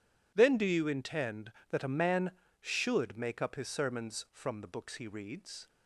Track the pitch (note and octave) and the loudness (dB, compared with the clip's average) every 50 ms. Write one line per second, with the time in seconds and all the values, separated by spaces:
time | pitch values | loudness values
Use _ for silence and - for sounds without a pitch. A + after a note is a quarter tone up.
0 | _ _ _ _ _ _ _ F#3+ A#3 C#4+ C#4 A3 G#3+ F#3+ F3 E3 D#3 D3+ C#3+ C3+ | _ _ _ _ _ _ _ 8 8 8 8 4 4 4 4 2 2 2 0 -2
1 | B2 - - D#3+ C3+ A#2 G#2+ G#2+ G#2+ A2 - - - _ - D3 - C3 C3+ D3+ | -4 -4 -2 -2 -2 -2 -4 -6 -10 -14 -18 -20 -8 _ -4 -2 0 0 0 2
2 | E3+ F3+ F3+ F#3 F#3 F#3 - _ _ _ _ _ - - - - - B3 B3+ F#3 | 2 4 4 2 2 0 -4 _ _ _ _ _ -8 -4 -2 -2 0 2 2 2
3 | B2 G2+ G2 A2 A#2+ A#2+ A2+ - C3+ B2+ - C#3+ B2+ - - - D3 C3 B2 A#2+ | 0 0 -4 -4 -4 -4 -2 -2 -4 -4 -4 -8 -8 -6 -2 -2 -2 0 -2 -4
4 | A2+ A2+ A2 - - _ _ - - C#3+ A#2 G#2+ A2 G#2+ - A#2+ - - - - | -6 -6 -8 -10 -12 _ _ -6 -6 -6 -4 -4 -10 -8 -10 -10 -10 -10 -12 -10
5 | A#2+ G#2+ G2 G#2+ G2+ G2+ C3 G3 _ - - - - _ _ _ _ | -10 -10 -10 -10 -10 -10 -12 -12 _ -14 -16 -16 -16 _ _ _ _